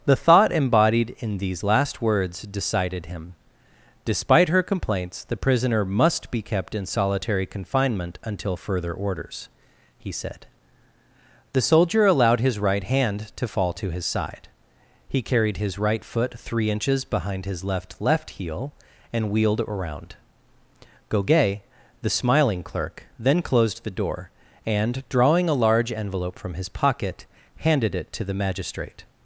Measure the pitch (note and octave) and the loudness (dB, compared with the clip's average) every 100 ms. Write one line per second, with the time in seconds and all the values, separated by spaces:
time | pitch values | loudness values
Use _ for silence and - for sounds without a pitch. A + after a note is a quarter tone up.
0 | - C3 - F3 G#3+ D#3+ C3+ A#2 A2 A#2 | 4 4 8 6 6 2 4 6 6 4
1 | A#2 - A2+ G2+ F#2+ F#2 G2+ A2+ C#3+ - | 0 -4 -4 -2 -2 -2 2 2 0 -2
2 | A2+ G#2 F#2 F2 G#2 G2 - G2+ F#2 F2+ | 0 2 0 -6 -8 -6 -2 -2 -2 -4
3 | E2 F2 E2 - _ _ _ _ _ _ | -8 -10 -12 -16 _ _ _ _ _ _
4 | - G#2 - C#3 F3 F#3 F3 F#3+ - G2 | -4 -4 4 4 4 0 0 -2 0 -2
5 | F2+ - - A2+ C3+ B2+ B2 A2+ F#2+ G2+ | -4 -10 -8 -2 0 2 2 0 2 2
6 | D#3+ - - A#2+ - G2+ - G#2+ F#2+ - | 2 0 -6 -6 -2 -4 -2 -6 -4 -2
7 | G2 G2 - G2 F#2+ G2+ F#2+ C3 C3+ G#2 | 0 0 0 -2 -2 -6 -2 0 0 -2
8 | F2 - A2 G#2 G#2 F2 - F#2 E2+ E2 | -4 -8 -8 -4 -4 -4 -2 -2 -2 -4
9 | G2+ F2 - - - _ _ _ _ _ | -4 -4 -8 -12 -16 _ _ _ _ _
10 | G2+ - F2 - - _ _ _ _ _ | -8 -6 -8 -10 -18 _ _ _ _ _
11 | _ _ _ _ _ C3 - D#3+ F3 A3 | _ _ _ _ _ -2 4 4 6 4
12 | G3+ D3+ A#2 A#2 C3 G#2 G2+ G2+ G2 C3+ | 4 6 4 4 2 2 0 0 0 0
13 | A#2 G2+ G#2+ - A#2 - F2+ - F#2+ E2+ | 0 -2 -8 -8 -4 0 -2 -2 -4 -4
14 | - - D#2+ - - _ _ _ _ _ | -4 -4 -4 -10 -20 _ _ _ _ _
15 | - C3+ - B2 G#2+ G2+ G#2 F#2+ G#2 A2 | -4 -4 0 2 2 0 -4 0 0 0
16 | - A#2 B2 - - A#2 G#2+ G#2 - C3+ | -2 -2 -2 -4 -4 0 0 0 0 -2
17 | - G2+ F#2 F#2+ F#2 F2+ F#2+ F#2 - - | -2 -4 -2 -4 -4 -4 -2 -4 -6 -4
18 | A2 D#3+ - - E2+ D#2+ C#3 _ - - | 0 0 -2 -8 -6 -6 -8 _ -20 -20
19 | - A#2 G#2+ G#2+ G#2+ A2 A2 G#2 E2+ D2+ | -6 -4 0 2 2 2 -2 -4 -4 -6
20 | E2 - _ _ _ _ _ _ - - | -12 -20 _ _ _ _ _ _ -20 -20
21 | _ G#2 G2 D#3+ G#2+ G2+ _ _ _ _ | _ -2 2 2 2 -2 _ _ _ _
22 | A2+ - B2 C#3+ C3 F2+ E2+ F2+ D#2 - | -4 0 2 4 2 0 -4 -4 -6 -8
23 | - - A#2 E3+ - B2 A2+ - G#2+ F#2+ | -20 -2 0 0 2 2 2 0 -8 -4
24 | F#2 D#2 F2+ _ _ _ - G#2 A2 B2 | -4 -4 -10 _ _ _ -2 0 0 -2
25 | - B2+ B2+ E3+ F3 C#3 A2+ A2+ A#2 G#2 | -2 2 4 4 2 2 4 4 0 -4
26 | G2+ F#2 F2+ - F#2+ E2+ F#2 - C#3+ - | -4 -2 -4 -6 -8 -6 -8 0 0 0
27 | G2 - - _ _ - D#3+ D3 A2 F#2 | -4 -6 -18 _ _ -4 0 2 2 -2
28 | - - G2 F#2+ G2 F#2 F2+ - D#2+ - | -6 -6 -4 -2 -2 -2 -6 -8 -10 -12
29 | - _ | -20 _